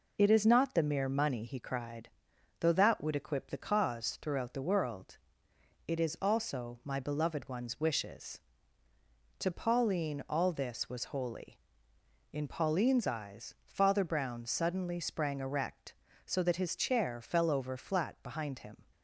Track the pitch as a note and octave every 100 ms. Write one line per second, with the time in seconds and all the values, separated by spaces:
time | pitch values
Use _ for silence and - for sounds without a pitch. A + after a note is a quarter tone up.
0 | _ - G3+ A3 G#3 A#3+ C4+ - D3+ C#3+
1 | C3+ C#3 D3 A#2+ A2+ C3 - B2 A#2 A#2
2 | - _ _ _ _ _ E3+ E3 G#3 -
3 | D#3 D3 - C#3 - C#3+ - G#3+ D#3+ A#2
4 | - - D#3 C#3 A#2+ C3+ C#3 G3+ B2+ G2
5 | - - _ _ _ _ _ _ - E3
6 | E3 - G3 A3 - C3 A#2+ A#2+ C#3+ C#3
7 | C3 D3 E3 D#3 - B2+ A#2+ - D#3+ D3
8 | G2 C2+ - - _ _ _ _ _ _
9 | _ _ _ _ F#3+ - A3+ A#3+ A3+ F#3
10 | D#3 C#3+ - D3+ F#3 D3+ B2+ A#2 - B2
11 | - C#3 B2+ G#2 - - _ _ _ _
12 | _ _ _ D3+ D3 - D#3 D#3+ B3 C4
13 | D3 A#2 G2+ G#2 - - _ - G3 G3
14 | F3+ D#3 C3 A#2+ A#2 - E3+ F3+ F3+ F3
15 | - - D3 C#3 C3+ C#3 A2 - - -
16 | _ - - - F3 E3+ F3+ - - B3
17 | D3 A#2+ - E3+ E3+ C#3+ B2+ B2+ - F#3+
18 | B2+ - B2+ D3+ D3+ C3 G#2+ G#2+ - _